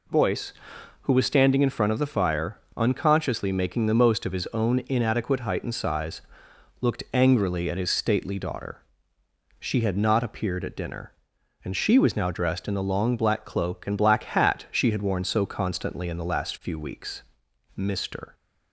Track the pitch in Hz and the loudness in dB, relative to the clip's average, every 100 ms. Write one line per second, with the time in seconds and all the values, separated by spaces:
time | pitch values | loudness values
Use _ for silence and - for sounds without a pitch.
0 | _ 156 110 101 - - - - - - | _ 2 2 0 -8 -16 -20 -18 -20 -8
1 | - 127 123 143 135 135 139 - 107 110 | 2 2 4 4 4 4 2 2 0 2
2 | 143 110 87 78 82 - _ - 117 131 | -2 0 0 0 -2 -8 _ -2 0 2
3 | 156 151 - 117 98 95 92 123 110 113 | 2 2 2 -2 0 0 0 0 2 4
4 | 120 110 - 92 - 113 113 123 - 127 | 4 4 -2 -4 -4 -2 2 0 0 0
5 | 113 113 - 131 113 92 - - 87 78 | 0 0 0 -2 0 -4 -4 -4 -4 -2
6 | 78 - - - - - _ _ 123 - | -4 -8 -18 -20 -20 -20 _ _ -2 -2
7 | - 123 131 123 95 90 82 90 92 - | -4 2 4 4 2 0 -2 -2 -4 -2
8 | - 104 - 98 90 - - - _ _ | 0 0 0 -6 -6 -8 -10 -14 _ _
9 | _ _ _ _ _ _ - 127 110 92 | _ _ _ _ _ _ -2 0 0 2
10 | 107 110 117 - 104 90 78 - 82 50 | 2 2 0 -4 -4 -2 -6 -6 -8 -8
11 | - _ _ _ _ _ 101 95 - 254 | -14 _ _ _ _ _ -8 -4 2 4
12 | 143 104 90 90 85 87 - 98 98 98 | 4 2 -2 0 -2 -2 -4 -2 0 0
13 | 113 117 110 107 - 104 87 90 - 101 | 0 2 0 0 -2 -2 -2 -4 -6 2
14 | 107 110 - 196 135 - - - 117 104 | 4 4 2 2 2 0 -6 -2 0 0
15 | 98 92 92 107 98 - 92 - 95 - | 0 -2 0 0 -2 -2 -4 -2 -6 -4
16 | 87 85 85 80 69 - - 78 76 - | -4 -4 -2 -2 -4 -8 -6 -6 -6 -10
17 | - - - _ _ _ _ - 98 95 | -12 -14 -18 _ _ _ _ -6 -4 -4
18 | - - - _ _ _ _ | -6 -10 -12 _ _ _ _